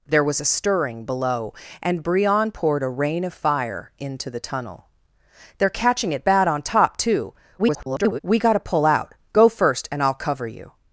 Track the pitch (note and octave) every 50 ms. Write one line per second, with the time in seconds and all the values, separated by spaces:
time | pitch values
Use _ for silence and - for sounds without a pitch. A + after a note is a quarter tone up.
0 | _ - D#3 D3+ D3 D3 C#3+ - C3+ - - - - G3+ G3 F3+ D3+ B2 A#2 A2+
1 | A2+ B2+ C3 B2+ C3 B2+ B2 A#2+ A2+ A2 - - - - - - - F3+ F3+ E3+
2 | D3+ E3+ F3+ F#3+ G3+ G3+ G3+ G#3 A3 A3 - - - D#3 D3 C#3+ C3+ B2+ B2 C3
3 | C#3+ D3 D#3+ F3 F#3 F3+ - - - D3+ D3 C#3 B2 A2+ G2+ E2+ B2+ - _ _
4 | C#3+ C#3 C3+ C3 - C3+ A#2+ A#2 - - C#3 C3 A#2+ G#2 F2 - _ _ _ _
5 | _ _ _ _ _ _ _ - - - _ _ G3 F#3+ - - A3+ A#3+ A#3+ -
6 | - F#3 D3 C3 - F#3+ F#3+ G3 F#3 F3 D3+ D3 - - - A3+ F#3 - - -
7 | - A#3 A3 D3+ G#2+ F#2 _ _ _ _ _ - G3 D#3 D3 - - - - C4
8 | - A3 - G#3+ - F3 A3 A3 - A#3 A3 G3+ - - - D#3+ D3 D#3 D3+ A#2
9 | A2 - - _ _ _ - G#3+ A3+ A#3 - - F#3+ D3+ B2 - - - D3 C#3+
10 | C#3+ C3+ C3 _ - D3+ C#3 B2+ B2 A2+ A2 G2+ F#2+ - _ _ _ _